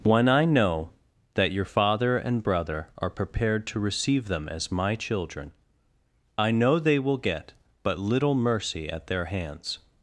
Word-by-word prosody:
When 115 Hz, +3 st, +6 dB
I 135 Hz, +4 st, +6 dB
know 95 Hz, -, +2 dB, 0.4 s
that -, -, +3 dB
your 95 Hz, 0 st, -2 dB
father 110 Hz, +6 st, +2 dB
and 120 Hz, -2 st, -1 dB
brother 85 Hz, -5 st, -2 dB
are -, -, -2 dB
prepared 110 Hz, -1 st, -2 dB
to 110 Hz, 0 st, -4 dB
receive 105 Hz, +5 st, 0 dB
them 80 Hz, -5 st, -4 dB
as 80 Hz, +2 st, -5 dB
my 95 Hz, +4 st, 0 dB
children, 110 Hz, -6 st, -5 dB, 0.9 s
I 110 Hz, +1 st, +3 dB
know 125 Hz, +8 st, +4 dB
they 155 Hz, -3 st, +4 dB
will 135 Hz, 0 st, 0 dB
get -, -, -3 dB, 0.3 s
but -, -, -1 dB
little 130 Hz, +8 st, +2 dB
mercy 110 Hz, -, -1 dB
at 80 Hz, 0 st, -8 dB
their 90 Hz, -1 st, -1 dB
hands." 85 Hz, -4 st, -6 dB
105 Hz, 160 wpm, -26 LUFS, 90-125 Hz, 0.9 s, When